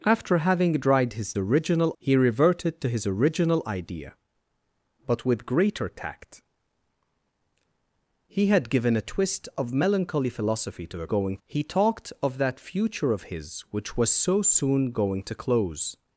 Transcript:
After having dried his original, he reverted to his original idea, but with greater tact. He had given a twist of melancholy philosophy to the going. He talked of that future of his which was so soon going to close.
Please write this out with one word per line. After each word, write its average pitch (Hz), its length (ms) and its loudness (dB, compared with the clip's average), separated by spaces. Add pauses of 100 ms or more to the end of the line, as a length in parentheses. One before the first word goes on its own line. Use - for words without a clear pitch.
After 202 360 2
having 175 340 2
dried 131 400 2
his 107 220 -8
original, 156 600 2
he 135 180 2
reverted 139 640 2
to 120 80 -2
his 117 160 -2
original 160 600 0
idea, 87 500 -8 (880)
but 120 180 0
with 120 220 2
greater 156 420 0
tact. - 540 -12 (1900)
He 196 200 0
had 180 220 2
given 120 260 2
a 113 60 2
twist - 460 -4 (100)
of 120 140 -4
melancholy 156 580 0
philosophy 107 580 -4
to 90 100 -12
the 82 100 -8
going. 98 380 -2
He 147 180 -4
talked 214 500 0 (100)
of 131 160 -4
that 131 220 -2
future 190 520 -2
of 98 120 -4
his 78 460 -12
which - 260 -6
was 117 140 2
so 196 320 0
soon 135 500 2
going 98 320 -2
to 110 100 -8
close. 101 640 -2 (200)